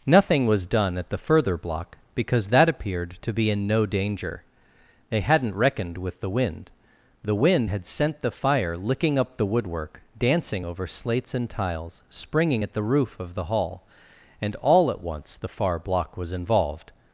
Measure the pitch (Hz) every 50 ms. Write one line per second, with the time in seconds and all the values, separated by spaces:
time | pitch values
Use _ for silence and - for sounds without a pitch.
0 | _ 135 156 196 190 - 170 143 127 113 107 101 90 - - 110 104 92 87 90
1 | 87 - 101 98 - - 156 160 147 98 90 80 - 87 80 80 85 _ - -
2 | _ _ _ 135 113 - 127 120 98 101 117 131 160 165 156 - - 104 92 87
3 | 87 87 87 - - - 104 113 110 107 104 101 101 101 107 113 110 98 101 98
4 | 98 104 104 95 - 85 87 92 _ _ _ _ _ _ _ _ _ _ _ _
5 | _ _ 113 107 95 110 156 151 131 110 90 95 117 139 - - 95 85 85 90
6 | 92 90 - _ - 95 95 123 131 98 82 90 - - - _ _ _ _ _
7 | _ _ _ _ - 104 107 101 123 175 190 147 117 85 98 101 92 - - -
8 | 147 156 151 - - 120 - - - 135 147 131 95 85 85 87 95 113 131 -
9 | - 156 143 135 123 - - - 110 95 107 120 104 95 82 82 78 - - -
10 | - _ _ 113 120 120 147 170 - - - 92 90 85 87 95 92 85 - -
11 | - 120 117 127 - - - 123 120 110 - - 101 90 85 80 82 85 - -
12 | _ _ - - - - - 151 170 165 135 110 104 - - 110 107 107 131 147
13 | 127 - - - 92 87 90 95 85 80 110 107 90 85 90 90 _ _ - -
14 | - - - - - - _ - 110 104 - - - 131 160 185 175 131 95 -
15 | 87 85 78 76 - - - - - 92 - - 101 92 85 82 - 98 92 90
16 | 82 - - 92 90 85 92 90 90 98 113 101 85 76 76 76 - - - _
17 | _ _